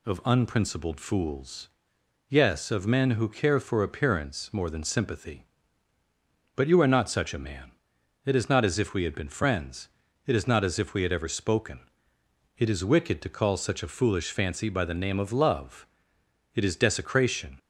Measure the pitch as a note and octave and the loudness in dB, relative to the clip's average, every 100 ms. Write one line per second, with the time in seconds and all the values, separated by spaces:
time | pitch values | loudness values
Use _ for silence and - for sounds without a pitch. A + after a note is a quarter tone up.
0 | - F#2 B2+ B2+ A#2 A2+ F#2 E2 E2 D2+ | -4 -2 2 2 2 0 -2 -2 -6 -8
1 | - G#2 D#2+ C#2 C2 - - _ _ _ | -4 -2 -2 -6 -12 -16 -18 _ _ _
2 | _ _ _ C#3+ B2 D#2 - G#2+ G2 B2+ | _ _ _ 4 4 2 -4 -2 2 2
3 | C3 A2 A2 - D3+ C#3+ - A2+ G2 - | 2 2 -2 0 0 0 0 0 0 0
4 | C#3+ F2 C#2+ - - G#2+ E2+ D#2+ D#2+ - | 0 0 -2 -10 -8 -4 -4 -4 -2 -2
5 | F#2+ E2 - C#2+ _ _ _ _ _ _ | -2 -6 -12 -16 _ _ _ _ _ _
6 | _ _ _ _ _ - C#3 F3 C#3 C3 | _ _ _ _ _ -2 4 6 6 4
7 | A2 - E2 C#2+ C#2 C2+ - _ _ _ | 2 -2 -2 -6 -10 -14 -18 _ _ _
8 | _ _ - C3 - C3 G#2+ E2+ G2 G2+ | _ _ 0 0 4 4 4 2 -2 0
9 | E2+ D#2 D2+ - C#3 G2+ C2+ - - _ | -2 -4 -10 -2 0 0 -4 -14 -18 _
10 | _ _ - A#2 B2+ A2+ F#2+ E2+ F#2+ G2+ | _ _ 0 0 4 2 2 0 -2 -2
11 | F2+ F2 D#2+ - - A2 - B1+ - _ | 0 -2 -4 -6 0 0 -2 -16 -20 _
12 | _ _ _ _ _ _ A2+ G2 F#2+ E3 | _ _ _ _ _ _ -2 0 2 2
13 | E3 F#2 F#2 - G#2+ F#2+ - - D#2+ - | 2 -6 -6 0 0 0 -4 -6 -8 0
14 | A#2+ F#2 - - F#2+ F2 A2 F#2 F2 F2 | 2 2 -2 -2 -2 -2 -4 -2 -2 -2
15 | G2 G2 G2+ A#2+ D3+ D2+ C2+ - - _ | -2 -2 -2 0 2 0 -6 -18 -20 _
16 | _ _ _ _ _ - G2 E2+ A2+ - | _ _ _ _ _ -2 -2 2 0 0
17 | - C3 B2 - C#2+ C2 | 0 0 0 -2 -10 -16